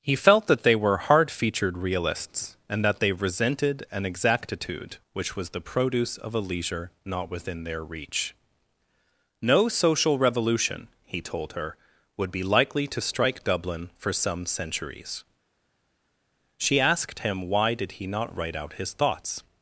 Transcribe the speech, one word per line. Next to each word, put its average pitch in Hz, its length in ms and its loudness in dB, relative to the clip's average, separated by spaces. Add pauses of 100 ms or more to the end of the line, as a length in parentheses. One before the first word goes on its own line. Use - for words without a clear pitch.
He 139 120 2
felt 208 320 8
that 147 160 4
they 117 120 8
were 104 220 4
hard 151 320 6
featured 101 480 -2
realists 90 800 -2 (100)
and 104 160 -2
that 104 160 2
they 101 120 2
resented 117 800 -2
an 98 140 -4
exactitude 95 920 -2 (160)
which - 220 -6
was 92 160 -6
the 87 100 -6
produce 123 560 -2
of 110 160 -10
a 117 60 0
leisure 87 520 -4 (140)
not 90 240 -4
within 87 360 -8
their 80 180 -6
reach. 78 520 -6 (1040)
No 165 280 4
social 156 480 2
revolution, 117 680 2 (160)
he 87 180 -8
told 80 320 -6
her, 78 220 -6 (420)
would 95 140 -2
be 92 120 -2
likely 131 440 2
to 123 140 -6
strike - 420 -2
Dublin 87 540 -2
for 98 160 -4
some 87 320 -2
centuries. - 800 -8 (1300)
She - 220 2
asked 151 420 0
him 95 280 -4
why 107 260 2
did 104 180 -6
he 95 140 -10
not 104 300 -4
write 82 180 -4
out 76 200 -8
his - 180 -6
thoughts. - 500 -2 (200)